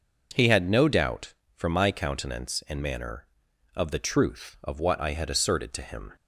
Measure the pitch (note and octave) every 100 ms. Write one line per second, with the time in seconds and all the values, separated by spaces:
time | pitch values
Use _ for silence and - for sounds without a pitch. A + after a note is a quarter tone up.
0 | _ _ _ - A#2+ G#2+ F2+ A2 D#3 F#2+
1 | C2+ A1+ - _ _ _ F2 E2+ G2+ -
2 | D2 C#2 C#2 A#1+ B1 - - D2 C#2+ A#1+
3 | A#1+ A1+ _ _ _ _ _ - E2 D#2
4 | - - E2+ - - - - C#2+ F2 -
5 | D2+ D2 D#2+ C#2 - E2 A#1+ - - A1
6 | G1+ -